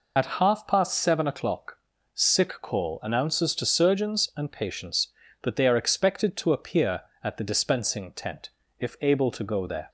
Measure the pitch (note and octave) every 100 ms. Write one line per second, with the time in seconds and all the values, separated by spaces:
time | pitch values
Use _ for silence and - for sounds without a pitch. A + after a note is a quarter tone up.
0 | _ C3+ C3 - F#3+ G#3+ - G3 F3 -
1 | - D#3+ D3+ - A2 F2+ - - _ _
2 | _ - - - F3+ - - G#2+ E2+ D#2+
3 | A2+ A#2 D3+ - D#3+ - - - F3 G3
4 | G#3 G#3+ - - D3 - G2+ - F2 -
5 | - _ - _ B2+ A2+ C3 A#2+ - -
6 | F#3+ - G#3 - E3+ C#3+ - F3 A2 F2+
7 | - _ A2 - A2 G#2 - C3 A#2 G#2+
8 | F#2 - F#2+ D2+ - _ _ _ A#2+ -
9 | C#3+ C#3 C3 - G2+ G#2 F2+ D#2+ -